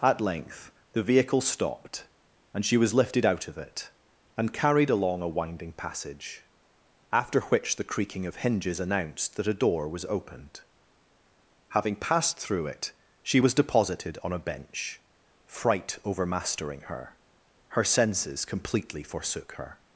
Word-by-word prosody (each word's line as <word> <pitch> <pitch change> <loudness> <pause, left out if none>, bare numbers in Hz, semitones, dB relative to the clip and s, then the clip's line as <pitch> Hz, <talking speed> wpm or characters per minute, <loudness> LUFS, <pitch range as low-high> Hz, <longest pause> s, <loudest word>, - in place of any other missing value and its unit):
At 130 -1 +6
length 95 -9 -4 0.2
the 115 - +1
vehicle 130 +2 +5
stopped, 130 - -2 0.5
and 105 0 -2
she 120 +3 +5
was 115 -2 +4
lifted 125 -1 +4
out - - +2
of - - -12
it, - - -9 0.4
and 115 0 -1
carried 145 -1 +5
along 90 -5 +2
a 85 - -2
winding 85 +1 -5
passage; 70 -1 -8 0.7
after - - +3
which, - - +2
the - - -4
creaking 100 -2 -4
of 90 0 -7
hinges 95 -7 0
announced 90 -5 -1
that 105 - -3
a 105 - +3
door 75 -6 +1
was 90 +3 -7
opened. - - -7 1.1
Having 105 -2 +1
passed 165 +6 +2
through 90 -6 -2
it, - - -6 0.3
she 135 - +4
was 130 -1 +7
deposited 115 - +2
on 85 - -4
a 90 - -2
bench, 75 -4 -7 0.4
fright - - 0
overmastering 90 -7 -2
her, - - -11 0.5
her - - +2
senses 105 - +3
completely 75 - -4
forsook 75 - -5
her. - - -13
100 Hz, 145 wpm, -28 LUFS, 85-120 Hz, 1.1 s, was